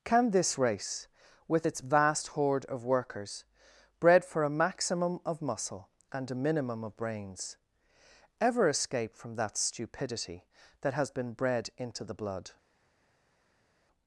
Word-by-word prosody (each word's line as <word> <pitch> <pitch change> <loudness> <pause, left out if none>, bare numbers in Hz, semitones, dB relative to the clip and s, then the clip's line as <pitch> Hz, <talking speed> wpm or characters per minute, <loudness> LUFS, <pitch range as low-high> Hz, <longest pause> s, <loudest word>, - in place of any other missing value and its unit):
Can 235 0 +5
this 185 -7 +4
race 120 -7 0 0.4
with 165 +1 +2
its 160 -3 -1
vast 150 +3 +4
horde 140 -2 +1
of 130 -3 -8
workers 125 -6 -2 0.5
bred 175 +2 +9
for 170 -4 -1
a 145 - +2
maximum 175 +3 +1
of 165 -1 -3
muscle 105 -7 -5 0.2
and 135 -1 -5
a 130 - -5
minimum 130 -4 -1
of 110 -3 -9
brains 105 -5 -7 0.8
ever 240 +1 +5
escape 115 -5 0
from 115 -3 -13
that 110 -2 -3
stupidity 115 -7 -3 0.4
that 140 -1 0
has 140 -2 0
been 125 -3 -6
bred 120 -3 -1
into 125 -3 -8
the - - -9
blood?" 100 -5 -7
130 Hz, 135 wpm, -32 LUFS, 115-155 Hz, 0.8 s, bred